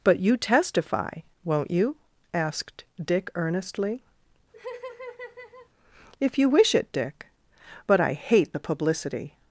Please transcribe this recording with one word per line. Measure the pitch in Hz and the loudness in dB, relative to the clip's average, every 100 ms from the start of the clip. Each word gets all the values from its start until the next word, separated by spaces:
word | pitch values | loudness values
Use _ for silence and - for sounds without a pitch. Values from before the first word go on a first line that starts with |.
"But | - 190 | 4 4
you | 190 247 | 4 2
testify, | - 247 359 185 - - - - - _ | 4 2 4 -2 -2 -4 -4 -10 -18 _
won't | 165 151 - | -2 0 0
you?" | 175 233 311 _ _ _ | 0 0 -2 _ _ _
asked | 175 156 - - - - - | -4 -4 -6 -12 -16 -20 -12
Dick | 160 175 190 - | -2 -2 -2 -6
earnestly. | 165 180 185 - 202 240 _ _ _ _ _ - 494 480 508 480 508 480 480 480 480 508 480 _ _ - - _ | -2 -4 -6 -6 -4 -6 _ _ _ _ _ -16 -14 -12 -14 -14 -16 -14 -16 -18 -20 -20 -20 _ _ -20 -20 _
"If | 269 - | -2 2
you | 269 | 4
wish | 294 440 | 6 4
it, | - - | 2 0
Dick. | 143 123 _ - _ _ _ - - - | -6 -6 _ -20 _ _ _ -20 -14 2
But | 190 | 2
I | 139 | 2
hate | 139 - 226 147 | -2 2 4 4
the | 147 | -4
publicity." | - 151 156 160 143 123 143 _ _ | -6 -2 -2 -2 -6 -8 -10 _ _